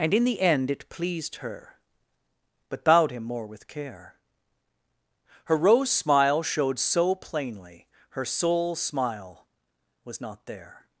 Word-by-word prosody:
And 160 +5 +2
in 235 - +3
the 245 -5 -1
end 145 -7 +2
it 140 - -8
pleased 170 -2 -6
her, - - -12 0.9
But - - -10
bowed 160 -1 +5
him 120 -2 -9
more 120 -1 -7
with 105 0 -17
care. 145 -5 -12 1.3
Her 160 - +2
rose 230 - +4
smile 145 -8 +4
showed 135 -5 -2
so 175 +2 +3
plainly, 115 - -9 0.2
Her 130 - -7
soul 170 +5 0
smile 115 - -4 0.6
was - - -10
not - - -13
there. - - -15
150 Hz, 135 wpm, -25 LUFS, 125-170 Hz, 1.3 s, bowed